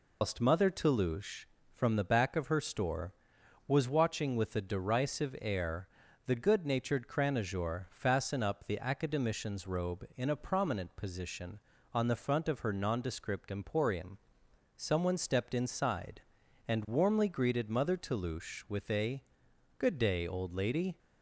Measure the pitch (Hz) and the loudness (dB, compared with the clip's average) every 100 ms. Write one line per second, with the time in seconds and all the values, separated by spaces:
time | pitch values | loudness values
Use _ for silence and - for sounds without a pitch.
0 | _ _ 107 - 120 165 196 - 156 123 | _ _ -4 2 4 6 4 4 2 4
1 | 87 82 - - - _ _ - 120 107 | 2 0 -6 -12 -16 _ _ 0 2 2
2 | 95 117 127 160 135 156 - - 90 82 | 4 4 4 0 0 -2 -2 -2 -2 -2
3 | 87 - _ _ - - - 143 123 151 | -6 -12 _ _ -20 -20 2 2 4 2
4 | 165 - 143 120 107 110 95 98 95 117 | 2 2 0 0 0 -2 -2 -2 0 0
5 | 139 - 143 131 110 95 85 82 92 - | 0 -2 -4 -4 -2 0 0 -4 -8 -20
6 | - _ - 120 185 214 151 131 - 139 | -20 _ -4 0 4 2 2 -2 0 -2
7 | 120 - 143 135 92 92 85 85 95 - | -2 0 2 2 0 -2 -2 -4 -8 -2
8 | 127 131 - 139 104 - - 104 123 139 | 2 2 0 0 0 -2 -4 -4 -4 -4
9 | 151 147 117 104 113 101 95 90 87 90 | -2 0 0 -2 -4 -6 -2 -2 -2 -4
10 | 117 - 131 147 - 190 190 107 87 - | -10 -4 -2 -2 -2 0 0 -2 -4 -8
11 | 101 90 87 - 90 104 _ _ _ 120 | -8 -6 -8 -8 -10 -12 _ _ _ 0
12 | 117 117 - 147 160 139 113 98 101 120 | 0 0 0 0 0 -2 -2 0 0 0
13 | 123 - - 98 - 101 - 160 135 90 | -2 -6 -4 -6 -4 -8 -2 0 2 0
14 | 87 95 _ _ _ - _ - - 156 | -6 -14 _ _ _ -20 _ -14 -2 0
15 | 180 180 - 127 - 123 123 - 127 90 | 2 0 0 0 0 -2 -2 -2 -2 -2
16 | - - _ _ _ _ - 110 107 123 | -6 -14 _ _ _ _ -2 -2 0 2
17 | 196 214 208 165 123 120 107 113 147 185 | 4 4 0 2 0 0 0 0 0 -2
18 | - 113 87 80 - - - 101 - 107 | -2 -2 -2 -4 -8 -12 -6 -6 0 0
19 | 110 135 _ _ _ _ _ _ 254 156 | 0 -4 _ _ _ _ _ _ -2 2
20 | 110 87 85 92 92 90 101 147 185 - | 2 2 0 -2 -4 0 0 0 -2 -6
21 | _ _ | _ _